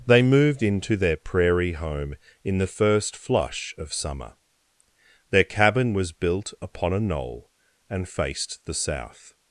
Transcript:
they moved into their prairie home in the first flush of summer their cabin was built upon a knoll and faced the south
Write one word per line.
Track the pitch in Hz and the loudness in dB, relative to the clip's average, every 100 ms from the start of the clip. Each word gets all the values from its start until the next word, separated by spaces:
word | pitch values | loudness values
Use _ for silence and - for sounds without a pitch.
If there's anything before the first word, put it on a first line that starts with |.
they | - 120 | 6 6
moved | 127 135 147 139 | 6 6 4 2
into | 107 98 92 107 | 0 0 -2 0
their | 92 80 | 0 0
prairie | - 92 87 90 90 | -2 2 2 2 0
home | 78 80 73 71 71 _ _ | -4 -6 -6 -6 -10 _ _
in | - 95 | -4 -2
the | 95 | -2
first | - 107 107 - | 2 2 2 0
flush | - - - 64 - - - | -12 -2 -2 0 -8 -12 -12
of | 80 | -10
summer | - 80 69 55 _ _ _ _ _ _ _ _ _ _ | -8 -8 -8 -12 _ _ _ _ _ _ _ _ _ _
their | 98 | 2
cabin | - 107 107 117 123 | 2 4 4 4 0
was | 98 90 | 0 -2
built | - 87 92 - - | -2 -2 -2 -4 -14
upon | 90 - 90 | -16 -4 -2
a | 95 | 0
knoll | 107 76 62 60 _ _ _ _ _ | -2 -2 -6 -12 _ _ _ _ _
and | 95 90 | -8 -6
faced | - 71 69 - - | -4 -4 -4 -10 -10
the | - | -10
south | - - 71 58 - - _ _ | -6 -4 -6 -10 -18 -20 _ _